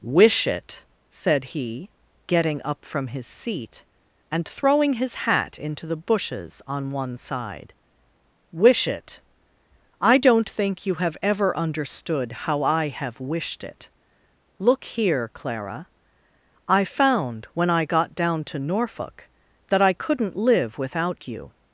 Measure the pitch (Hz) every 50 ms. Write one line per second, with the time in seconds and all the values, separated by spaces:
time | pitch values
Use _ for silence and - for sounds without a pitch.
0 | - 117 131 165 208 226 - - - 135 90 87 _ - - - _ _ _ _
1 | _ _ - - - 180 156 139 131 - - 156 127 117 113 127 180 - _ _
2 | _ _ _ _ _ - 180 170 165 160 147 143 - 147 147 _ - - - 147
3 | 135 123 113 139 120 - - - - 240 214 151 113 - - - _ _ _ _
4 | _ _ _ _ _ _ 151 170 165 - - - - 269 285 294 294 294 262 220
5 | 254 254 - - - 233 196 139 85 - - - - 151 151 - - 160 165 156
6 | 165 - 226 202 - - 131 101 85 76 - - - - 139 143 139 135 139 139
7 | 131 127 123 123 - - 143 127 117 104 90 - - - - _ _ _ _ _
8 | _ _ _ _ _ _ _ _ _ _ - 160 196 240 247 - - 151 107 85
9 | _ - - - _ _ _ _ _ _ _ _ _ _ _ _ _ _ _ _
10 | 165 208 254 269 247 262 233 226 220 - - - 202 196 190 - - 196 175 147
11 | 180 170 156 - - 202 208 196 208 190 - - 165 160 147 156 147 - - -
12 | - - 165 143 127 117 120 - - - 151 147 143 139 156 160 156 147 123 -
13 | 147 123 110 - 127 131 160 165 - - - _ - - - _ - - _ _
14 | _ _ _ _ _ _ _ _ _ _ _ _ 185 226 262 - - - - -
15 | 220 185 156 131 117 110 _ - - 139 117 110 104 95 104 131 180 _ _ _
16 | _ _ _ _ _ _ _ _ _ _ _ _ _ - 185 196 196 - - -
17 | 277 269 262 208 143 123 117 110 110 - _ 170 175 180 170 165 160 151 180 160
18 | 165 - - - 170 170 165 156 151 - - 143 135 147 180 214 240 220 - -
19 | 101 - _ - - _ _ _ _ _ _ _ _ _ 196 190 196 190 180 _
20 | - - 302 247 226 185 - 185 220 247 240 180 127 110 - - 135 131 - 165
21 | 165 180 180 _ - - 113 90 71 - _ _ _ _